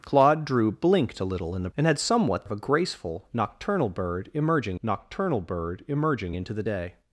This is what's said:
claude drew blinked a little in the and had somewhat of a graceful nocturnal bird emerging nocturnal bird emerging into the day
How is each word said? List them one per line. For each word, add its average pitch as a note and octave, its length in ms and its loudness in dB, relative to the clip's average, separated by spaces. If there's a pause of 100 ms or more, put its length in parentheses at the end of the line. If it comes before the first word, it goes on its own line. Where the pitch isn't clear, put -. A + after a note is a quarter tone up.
claude D3 420 4
drew A#2 260 2
blinked E3+ 480 2
a F#2+ 60 -2
little F#2 300 -4
in F#2 80 -4
the F#2 140 -4
and D3 100 2
had D3+ 120 2
somewhat E3+ 460 2
of - 80 -18
a G#2 60 -2
graceful C3 760 -2
nocturnal A#2+ 560 0
bird F2+ 460 -4
emerging D3 480 0
nocturnal A#2 580 -2
bird E2+ 480 -6
emerging C#3+ 460 -2
into F#2 200 -6
the G#2 100 -4
day F#2 340 -4 (180)